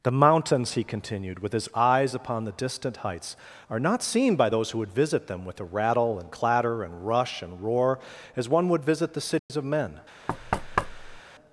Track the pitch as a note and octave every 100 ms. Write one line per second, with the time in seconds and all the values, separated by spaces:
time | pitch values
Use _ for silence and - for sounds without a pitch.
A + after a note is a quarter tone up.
0 | B2+ C3 D3 D#3+ D#3 C#3 A#2 - G#2+ G#2+
1 | - G#2 F#2+ F2+ G2+ A2+ - A2+ B2 C3
2 | C#3 B2+ - A#2 A2 F#2+ C3 - C3+ A#2
3 | G#2 E2+ - - - - - A2 D#3 B3
4 | - A3+ C4 E3 A2+ A2+ A2 A2+ G#2 G2+
5 | D3+ C3+ - F#2 F#2 - F2+ G2 A2+ A#2+
6 | A#2 G2+ E2+ - A#2 A#2+ A#2 A#2 F2 F2
7 | G2 A#2+ B2 - F2 F2+ G#2+ B2 B2+ C3
8 | - - - - A#2 D#3+ F3+ E3+ C#3+ D#3
9 | D#3+ D3 - D#3+ - D3+ C3+ D3+ A2 D2+
10 | - - - - - - - - - -
11 | - - - - -